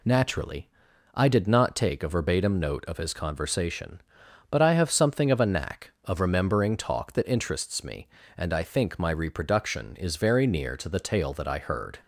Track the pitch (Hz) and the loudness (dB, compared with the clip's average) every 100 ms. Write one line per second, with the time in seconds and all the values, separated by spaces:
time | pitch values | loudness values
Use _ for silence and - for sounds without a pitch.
0 | - 127 127 - 73 73 - _ _ _ | 4 2 2 -2 -6 -10 -12 _ _ _
1 | _ - 135 120 98 120 123 - 101 73 | _ 2 4 4 6 4 4 2 -2 0
2 | 82 87 82 92 98 95 76 71 - 82 | -2 0 2 2 2 0 0 -4 -6 -6
3 | 82 - 78 73 76 - 85 - - 87 | -6 -6 -6 -4 -4 -2 -2 -4 -12 -16
4 | _ _ - - _ 147 160 170 160 - | _ _ -20 -20 _ 4 4 4 2 4
5 | 151 - 143 123 110 87 - - - _ | 2 4 2 4 4 2 -2 -12 -18 _
6 | - 87 92 90 95 104 104 110 - 60 | -6 0 2 2 2 2 0 -2 -2 -4
7 | - - - 123 - - - - 65 50 | -2 -4 0 -2 -2 -6 -6 -8 -10 -14
8 | - - - - 87 82 85 139 101 - | -16 -20 -20 -6 -2 -2 0 0 -2 -2
9 | 82 80 82 - 78 104 - - 55 - | -2 -2 -4 -4 0 0 0 -8 -10 -8
10 | 90 80 110 123 131 82 65 62 - 92 | -6 0 2 4 2 0 -4 -8 -4 -4
11 | - 107 71 71 71 69 - 64 50 - | -2 -2 -2 -4 -6 -6 -4 -6 -6 -14